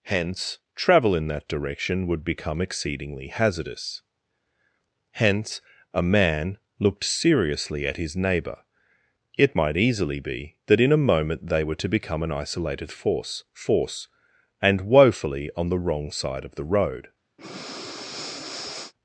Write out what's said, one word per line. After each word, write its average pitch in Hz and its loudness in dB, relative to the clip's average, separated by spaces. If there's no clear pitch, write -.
Hence 90 -2
travel 135 6
in 78 0
that 73 -4
direction 80 -4
would 85 -2
become 80 -4
exceedingly 71 -6
hazardous. 82 -4
Hence 104 2
a 90 2
man 87 2
looked - 2
seriously 78 0
at 69 -4
his 82 -6
neighbour. 90 -2
It 139 2
might 76 2
easily 92 0
be 67 -10
that 107 8
in 127 4
a 151 4
moment 82 2
they 80 2
were 78 -2
to - -6
become 82 -2
an 80 -4
isolated 73 -6
force - -4
force - -2
and 98 4
woefully 98 6
on 87 -2
the 90 2
wrong 76 -2
side 67 -6
of 73 -16
the 71 -6
road. 80 0